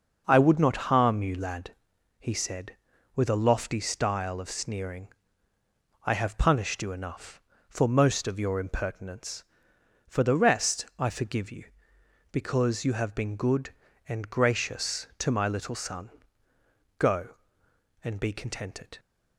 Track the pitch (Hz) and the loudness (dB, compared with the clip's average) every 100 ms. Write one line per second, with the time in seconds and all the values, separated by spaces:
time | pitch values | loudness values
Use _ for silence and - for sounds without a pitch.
0 | _ _ - 135 143 160 147 - - 131 | _ _ 6 8 8 6 4 2 2 4
1 | 120 107 95 92 92 90 - _ _ _ | 4 2 -2 -4 -6 -8 -12 _ _ _
2 | _ _ - 107 - 92 98 - _ _ | _ _ -6 -4 -4 -8 -12 -20 _ _
3 | _ - 131 107 113 117 - 113 - - | _ -2 2 4 4 4 2 -4 -4 -2
4 | 110 98 92 90 92 - - 101 92 90 | -2 -2 -4 -6 -8 -8 -6 -6 -6 -8
5 | 95 _ _ _ _ _ _ _ _ _ | -14 _ _ _ _ _ _ _ _ _
6 | - 107 110 - 165 139 101 - 104 90 | -4 -2 -2 2 4 4 0 -6 -6 -6
7 | 92 - - - _ _ _ - 123 127 | -8 -10 -18 -20 _ _ _ 0 4 6
8 | 139 - - 101 101 95 95 - 98 - | 4 2 -6 -2 -2 -2 -2 -4 -6 -8
9 | 95 90 - - _ _ _ _ _ _ | -14 -12 -12 -14 _ _ _ _ _ _
10 | _ - 120 143 226 120 - - - - | _ 0 2 4 4 4 -2 -4 -10 -4
11 | 123 - 113 113 101 - - _ _ _ | -4 -4 -4 -4 -6 -12 -18 _ _ _
12 | _ _ _ 135 - 131 123 113 135 113 | _ _ _ -8 -2 2 2 2 -2 -2
13 | 110 110 107 104 127 135 131 _ _ _ | -4 -4 -6 -2 0 0 -2 _ _ _
14 | - 113 107 - 123 117 - - - - | -8 -8 -6 2 2 2 -4 -6 -6 -6
15 | - _ - 113 101 101 - 120 - 92 | -10 _ -2 0 0 -2 -6 -8 -8 -10
16 | 104 - _ _ _ _ _ _ _ _ | -12 -20 _ _ _ _ _ _ _ _
17 | 131 92 - _ _ _ _ _ _ _ | 2 2 -4 _ _ _ _ _ _ _
18 | 120 101 110 101 117 - 98 - - - | -8 -4 -4 -4 -10 -8 -10 -12 -18 -20
19 | _ _ _ | _ _ _